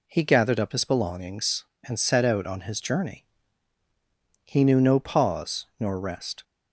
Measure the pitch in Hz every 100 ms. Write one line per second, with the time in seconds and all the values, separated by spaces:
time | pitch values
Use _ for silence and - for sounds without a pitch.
0 | _ - 151 135 110 113 104 127 - 131
1 | 92 90 90 98 - - _ _ - 117
2 | - 127 123 104 92 95 92 87 - 143
3 | 165 - _ _ _ _ _ _ _ _
4 | _ _ _ _ _ 147 135 131 131 135
5 | - 160 120 80 76 - - _ 107 92
6 | 95 85 - - _ _ _